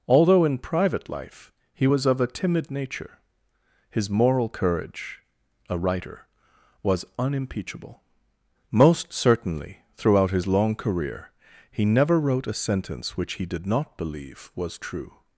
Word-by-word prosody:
Although 165 Hz, +7 st, +7 dB
in 140 Hz, -4 st, 0 dB
private 175 Hz, +8 st, -1 dB
life -, -, -11 dB, 0.2 s
he 130 Hz, -, +1 dB
was 140 Hz, 0 st, +3 dB
of 130 Hz, -1 st, +3 dB
a 125 Hz, -, +3 dB
timid 170 Hz, +4 st, -2 dB
nature, 135 Hz, -1 st, -7 dB, 0.7 s
his 105 Hz, -2 st, -2 dB
moral 120 Hz, +3 st, +3 dB
courage 90 Hz, -6 st, -4 dB, 0.5 s
a 90 Hz, -, -2 dB
writer 90 Hz, 0 st, -4 dB, 0.6 s
was 95 Hz, -2 st, 0 dB
unimpeachable. 130 Hz, -6 st, -5 dB, 0.7 s
Most 165 Hz, +7 st, +6 dB
certainly, 110 Hz, -, +1 dB
throughout 100 Hz, -3 st, +4 dB
his 90 Hz, -1 st, -1 dB
long 105 Hz, +3 st, +2 dB
career, 95 Hz, -6 st, -5 dB, 0.4 s
he 105 Hz, -, -2 dB
never 140 Hz, +10 st, +4 dB
wrote 135 Hz, -3 st, 0 dB
a 110 Hz, -, -3 dB
sentence 95 Hz, -, -3 dB
which -, -, -4 dB
he 95 Hz, -, -6 dB
did 85 Hz, +1 st, -7 dB
not 120 Hz, +9 st, -2 dB
believe 75 Hz, -5 st, -10 dB
was -, -, -6 dB
true. -, -, -10 dB
115 Hz, 135 wpm, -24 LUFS, 95-135 Hz, 0.7 s, Although